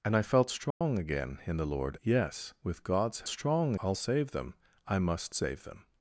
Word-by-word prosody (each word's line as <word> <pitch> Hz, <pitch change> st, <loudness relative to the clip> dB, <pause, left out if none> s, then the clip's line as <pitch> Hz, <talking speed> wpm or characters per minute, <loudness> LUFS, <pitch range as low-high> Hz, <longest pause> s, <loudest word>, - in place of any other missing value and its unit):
And 110 Hz, +1 st, +4 dB
I 110 Hz, -, +4 dB
felt 125 Hz, +4 st, +5 dB
strong 145 Hz, -2 st, -1 dB
again 70 Hz, -6 st, -3 dB
in 85 Hz, -2 st, -2 dB
the 80 Hz, -, 0 dB
Lord: 70 Hz, -1 st, -2 dB
'Yes, 120 Hz, +2 st, +1 dB
with 85 Hz, -1 st, -5 dB
God's 105 Hz, +5 st, 0 dB
strong 150 Hz, -4 st, +2 dB
I'll 95 Hz, +1 st, 0 dB
save 135 Hz, +8 st, +1 dB
them. -, -, -6 dB, 0.3 s
I 95 Hz, -1 st, +2 dB
must 85 Hz, -2 st, -1 dB
save -, -, -2 dB
them.'" -, -, -16 dB
100 Hz, 190 wpm, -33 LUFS, 85-125 Hz, 0.3 s, felt